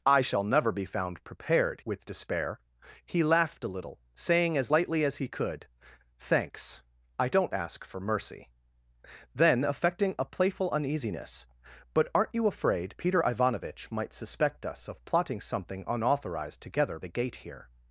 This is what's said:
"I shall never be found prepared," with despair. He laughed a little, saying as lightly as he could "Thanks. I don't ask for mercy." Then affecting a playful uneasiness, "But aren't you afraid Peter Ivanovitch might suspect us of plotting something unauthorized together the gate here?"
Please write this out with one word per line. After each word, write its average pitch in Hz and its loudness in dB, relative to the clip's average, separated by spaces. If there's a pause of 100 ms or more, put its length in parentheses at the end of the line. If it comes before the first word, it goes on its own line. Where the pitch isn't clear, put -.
"I 139 8
shall 107 2
never 117 4
be 95 -2
found 90 -4
prepared," 120 0
with 107 -6
despair. 87 -4 (460)
He 165 0
laughed 160 2
a 101 -4
little, 82 -8 (160)
saying 170 2
as 120 0
lightly 156 2
as 139 0
he 135 -2
could 87 -4 (500)
"Thanks. - -2 (380)
I 127 2
don't 190 2
ask 90 -6
for 95 -10
mercy." - -4 (840)
Then 139 4
affecting 175 0
a 131 -2
playful 190 0
uneasiness, 131 -4 (480)
"But 156 4
aren't 208 2
you 226 0
afraid 98 0
Peter 180 0
Ivanovitch 117 0
might 110 -4
suspect - -2
us - -8
of - -12
plotting 165 0
something 95 -6
unauthorized 110 -2
together 101 -2
the 82 -10
gate 123 -4
here?" 71 -14 (200)